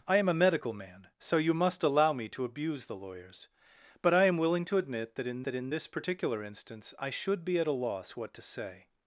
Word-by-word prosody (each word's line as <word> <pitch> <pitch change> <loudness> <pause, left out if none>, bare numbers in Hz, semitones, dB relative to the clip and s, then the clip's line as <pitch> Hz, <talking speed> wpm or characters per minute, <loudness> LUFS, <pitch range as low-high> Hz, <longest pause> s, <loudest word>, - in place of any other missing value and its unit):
I 190 - +6
am 205 -2 +3
a 180 - +5
medical 165 -8 +3
man, 95 -2 -15
so 165 - +1
you 160 +1 +3
must 180 +2 +1
allow 150 +2 +6
me 120 -5 -6
to 130 - -6
abuse 145 +3 -4
the - - -9
lawyers. 95 -2 -13 0.5
But 175 -1 +5
I 185 +2 +8
am 185 -3 +5
willing 170 +2 +2
to 195 +3 +1
admit 115 -9 -3
that 130 - -5
in 125 +1 -5
that 135 -1 -4
in 130 +1 -5
this 155 +1 -2
particular 180 - -3
instance 105 +1 -9
I 135 0 -3
should 195 +5 -1
be 180 0 +1
at 165 -2 +1
a - - +3
loss 120 -8 -4
what - - -8
to - - -11
say. - - -6
145 Hz, 240 wpm, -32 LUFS, 115-175 Hz, 0.5 s, I